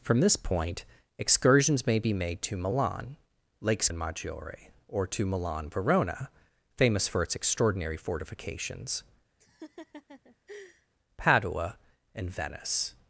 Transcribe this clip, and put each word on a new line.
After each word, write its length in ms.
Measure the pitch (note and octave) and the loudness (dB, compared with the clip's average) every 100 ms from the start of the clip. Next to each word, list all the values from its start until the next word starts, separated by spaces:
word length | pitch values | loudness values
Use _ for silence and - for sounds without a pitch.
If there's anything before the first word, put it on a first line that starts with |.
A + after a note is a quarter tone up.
From 180 | - A#2 | 2 4
this 160 | G3 | 4
point, 480 | - - F2 E2+ F2 - - _ - | 2 0 -2 -2 -6 -12 -20 _ -6
excursions 680 | - - B2+ C#3 C3+ C#3 | 2 4 8 6 6 2
may 140 | B2+ A2 | 2 2
be 120 | A2+ | 2
made 300 | G2+ F2 E2+ | 0 -2 -4
to 140 | - F#2+ | -4 -2
Milan, 600 | F#2 B2+ A#2+ F#2+ B2 C#3+ _ _ _ _ | -2 0 -2 -4 -10 -14 _ _ _ _
Lakes 260 | G#2 G#2+ - | -2 0 0
And 120 | E2+ | -2
Maggiore, 720 | E2 D#2+ E2 D#2 D#2+ - - _ _ | -6 -6 -8 -8 -12 -14 -20 _ _
or 220 | G#2+ F#2 | -2 -2
to 180 | - F#2+ | 0 0
Milan, 420 | F#2+ F2 D#2 D2+ | 0 -2 -4 -4
Verona 640 | G2 G2+ F#3 F#2+ E2 C3+ _ _ _ _ - | -2 4 4 2 -4 -10 _ _ _ _ 2
(famous 320 | B2+ G2+ - | 4 4 2
for 120 | F#2 | 0
its 140 | E2 | 0
extraordinary 640 | - - - A2+ F#2+ D#2+ D#2 | -2 -2 2 2 2 -4 -6
fortifications), 1040 | - D#2+ E2+ - - F#2 - F2+ B2 - - _ _ _ _ _ D#4 - D#4 D4 _ C#4 A#3+ A#3 _ G#4 F#4+ _ _ _ _ - | -4 -6 -6 -10 -10 -8 -8 -8 -8 -8 -10 _ _ _ _ _ -20 -18 -18 -20 _ -20 _ _ _ -16 -16 _ _ _ _ -2
Padua, 580 | E3+ B2+ G2+ E2 E2+ - _ _ _ | 4 4 2 -4 -6 -8 _ _ _
and 160 | - F#2 | -10 -8
Venice. 680 | F#2 D2 D2 - - - - | -6 -8 -8 -6 -4 -6 -10